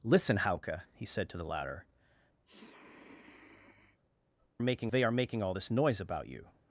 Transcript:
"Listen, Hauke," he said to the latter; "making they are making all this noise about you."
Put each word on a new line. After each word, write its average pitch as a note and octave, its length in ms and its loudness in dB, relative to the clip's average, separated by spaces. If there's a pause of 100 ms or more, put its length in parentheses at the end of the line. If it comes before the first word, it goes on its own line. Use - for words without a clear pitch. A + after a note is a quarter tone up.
"Listen, B2 340 6
Hauke," F2+ 440 -2 (140)
he A2+ 100 -10
said G2+ 240 -2
to - 80 -12
the E2+ 60 -6
latter; D2 420 -6 (2750)
"making A#2+ 300 0
they B2 180 4
are A2+ 80 4
making A#2+ 300 0
all F#2 120 0
this F#2+ 200 -4
noise B2 300 2
about D#2+ 260 -6
you." B1+ 200 -14 (240)